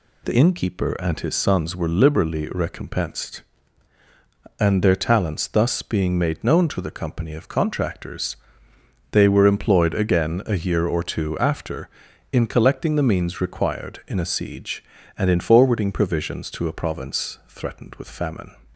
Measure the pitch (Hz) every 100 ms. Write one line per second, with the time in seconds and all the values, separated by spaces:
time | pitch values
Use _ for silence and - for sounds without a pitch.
0 | _ _ - 110 165 175 92 - 73 -
1 | 90 82 80 - - 95 80 87 85 85
2 | 139 143 82 80 76 90 82 - - -
3 | 82 - - - _ _ _ _ _ _
4 | _ _ _ _ - _ 104 95 95 92
5 | - 113 85 76 - - 117 - - 104
6 | 92 90 85 78 117 165 165 - 87 -
7 | 80 - 82 78 - - 208 - 82 -
8 | - 73 - - _ _ _ _ _ _
9 | _ 107 101 98 101 101 - 92 82 87
10 | 107 87 80 87 - 95 87 85 85 85
11 | 85 - 78 78 131 147 - 69 - _
12 | - _ _ 127 113 123 117 - 156 151
13 | 135 95 87 87 92 - 85 76 78 -
14 | - 98 85 - 80 69 - - _ -
15 | - - 95 87 - 117 131 117 101 -
16 | 95 80 - 78 - - 82 - 82 80
17 | 67 - - - _ - - - - -
18 | - - 82 78 87 - -